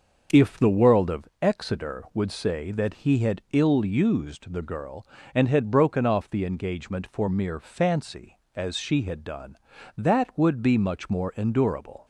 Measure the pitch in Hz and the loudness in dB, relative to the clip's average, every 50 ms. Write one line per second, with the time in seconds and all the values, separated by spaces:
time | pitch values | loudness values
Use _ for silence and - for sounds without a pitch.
0 | _ _ _ _ _ _ - 143 135 - - - 127 107 98 101 117 123 117 104 | _ _ _ _ _ _ 6 6 6 6 2 2 2 2 4 6 6 6 6 6
1 | 92 87 82 73 - - _ _ - 196 208 - - - 104 76 80 73 65 65 | 2 0 -4 -6 -8 -16 _ _ 0 0 0 -2 -4 -6 -6 -4 -4 -8 -10 -10
2 | - - _ 110 107 101 - - - 104 85 76 76 90 104 107 104 104 - - | -14 -8 _ -4 -4 -4 -4 -4 -4 -4 -4 -4 -6 -6 -4 -2 -4 -4 -4 -4
3 | - 143 139 123 113 113 101 - _ _ - 143 156 156 147 127 107 95 98 131 | 0 0 0 2 2 0 -2 -4 _ _ 0 2 2 4 2 2 2 0 0 0
4 | 190 233 202 104 73 73 71 - - 92 90 90 80 - 85 76 71 67 67 85 | 2 2 0 -2 -4 -6 -12 -16 -14 -10 -8 -8 -8 -6 -8 -10 -10 -10 -14 -16
5 | - _ - - - - - 127 131 123 143 147 117 107 113 135 156 147 - 139 | -16 _ -20 -20 -20 -4 0 0 2 2 2 0 0 2 4 4 4 4 2 0
6 | 123 120 110 101 - _ - 101 95 90 92 87 98 92 90 85 - - 92 92 | 0 2 0 0 -2 _ -4 -4 -2 -4 -4 -4 -4 -6 -6 -6 -8 -8 -8 -8
7 | 92 - - - 107 98 92 101 98 90 82 78 - - - - 170 180 170 156 | -8 -8 -4 -2 -2 0 0 0 -2 -2 -6 -8 -12 -16 -4 -2 -2 0 0 -2
8 | - - - 69 - - _ _ _ _ _ 95 92 92 87 - - - 151 147 | -4 -8 -18 -18 -20 -20 _ _ _ _ _ -8 -8 -6 -6 -8 -4 -2 -2 0
9 | 113 90 85 76 76 - 78 69 65 67 69 _ _ _ - - - - _ - | 0 -2 -8 -8 -10 -12 -12 -12 -14 -16 -18 _ _ _ -20 -20 -20 -16 _ -2
10 | 107 170 214 262 247 - _ - 147 131 143 120 110 127 123 113 101 95 87 - | 0 2 2 2 0 -4 _ 0 0 0 0 2 2 2 2 4 2 0 -2 -6
11 | - - 98 90 92 92 - - 104 113 113 131 135 110 78 67 - - - - | -6 -4 -4 -2 -2 -4 -4 -2 -2 0 2 2 2 2 0 -4 -10 -14 -20 -20
12 | - | -20